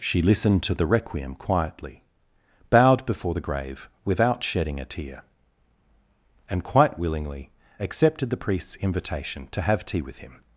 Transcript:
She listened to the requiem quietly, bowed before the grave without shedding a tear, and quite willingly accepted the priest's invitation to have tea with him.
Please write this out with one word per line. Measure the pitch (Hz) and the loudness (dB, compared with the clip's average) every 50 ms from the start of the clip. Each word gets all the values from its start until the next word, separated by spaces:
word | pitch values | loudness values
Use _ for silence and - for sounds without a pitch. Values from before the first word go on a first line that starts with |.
She | - - - 90 82 | -4 0 0 2 4
listened | 95 104 - - 107 101 92 - | 4 4 4 4 2 2 2 2
to | - - | -2 0
the | - 85 | 0 2
requiem | 76 110 113 - - - 71 67 65 67 | 2 2 0 0 -4 -8 -8 -8 -8 -12
quietly, | - - - 98 87 82 - - - - 67 - - _ _ _ _ _ _ _ _ _ _ _ _ _ _ | -10 -4 -2 -2 -2 -2 -4 -8 -12 -14 -16 -16 -18 _ _ _ _ _ _ _ _ _ _ _ _ _ _
bowed | - 117 127 131 131 127 - | 6 8 8 8 6 4 2
before | - 107 - - 87 80 | -6 -6 -4 -4 -4 -4
the | 85 | -2
grave | 73 - 71 69 67 67 67 - - - _ _ _ | -4 -4 -4 -4 -4 -8 -12 -14 -16 -20 _ _ _
without | 101 92 85 113 123 120 - | -2 2 4 4 2 2 0
shedding | - - - 92 80 76 71 69 | -4 -2 -2 -2 -2 -2 -4 -6
a | 65 | -8
tear, | - - - 76 67 64 - _ _ _ _ _ _ _ _ _ _ _ _ _ _ _ _ _ _ _ _ _ _ _ _ _ | -10 -10 -10 -10 -10 -12 -16 _ _ _ _ _ _ _ _ _ _ _ _ _ _ _ _ _ _ _ _ _ _ _ _ _
and | - 101 90 - | -4 -4 -4 -4
quite | - - 131 151 - - | 2 4 4 4 4 2
willingly | - 87 82 80 78 76 73 71 69 69 _ _ _ _ _ _ - | -2 -2 -2 -2 -2 -4 -6 -8 -10 -12 _ _ _ _ _ _ -8
accepted | 101 95 - - 160 156 156 - 135 120 | -6 -6 0 2 2 2 2 0 -4 -4
the | 117 | -4
priest's | 101 - - 98 90 - - - | -6 -2 -2 -2 -2 -2 -8 -8
invitation | - - 98 87 87 - - - 73 71 - - 71 67 - | -2 -2 -2 -2 -2 -4 -4 -8 -6 -8 -8 -10 -10 -12 -8
to | - 101 | -6 -4
have | 80 104 107 95 - | 0 0 0 0 -2
tea | - - 87 | -4 -6 -6
with | 69 67 - - | -6 -6 -12 -16
him. | - 64 - - _ _ _ | -18 -20 -20 -20 _ _ _